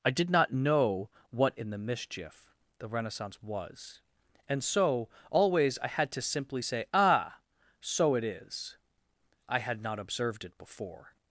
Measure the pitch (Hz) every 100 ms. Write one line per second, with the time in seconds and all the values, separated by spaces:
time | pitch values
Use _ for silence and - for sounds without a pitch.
0 | 131 131 180 175 - 131 139 151 117 95
1 | 101 _ _ 117 131 - 110 104 107 120
2 | - - 80 - _ _ _ _ 110 113
3 | 113 - 104 - 107 104 85 - - -
4 | _ _ _ _ - 139 - 202 180 123
5 | 113 - - 170 196 175 139 - 127 -
6 | 147 - - 147 135 131 - 117 - 190
7 | 196 139 80 - _ _ _ _ - -
8 | 156 123 113 90 - - - - _ _
9 | _ _ _ _ - 123 113 113 110 107
10 | 104 - 120 107 90 _ - - 95 82
11 | - _ _